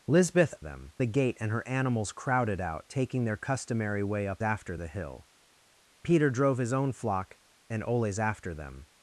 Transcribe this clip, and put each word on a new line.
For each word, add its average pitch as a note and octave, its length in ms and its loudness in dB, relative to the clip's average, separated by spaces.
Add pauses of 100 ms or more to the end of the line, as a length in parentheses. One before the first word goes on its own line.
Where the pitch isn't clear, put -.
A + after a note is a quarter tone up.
Lisbeth F3 540 6
them C#2 400 -12
the B2+ 60 4
gate B2 320 2
and A2 120 -2
her A2+ 160 -2
animals B2 460 0
crowded A#2 480 0
out, D#2+ 280 -4
taking B2+ 360 -2
their G#2+ 120 0
customary A2 640 -2
way G2+ 240 -2
up G2 160 -4
after G#2+ 340 -2
the E2+ 100 -8
hill. D2+ 400 -10 (760)
Peter D3+ 280 4
drove C3 280 2
his A#2+ 140 -2
own C3+ 200 0
flock G2 460 -4 (300)
and A2+ 160 -4
Ole's A2+ 360 0
after G#2 340 -2
them. C#2+ 320 -12 (160)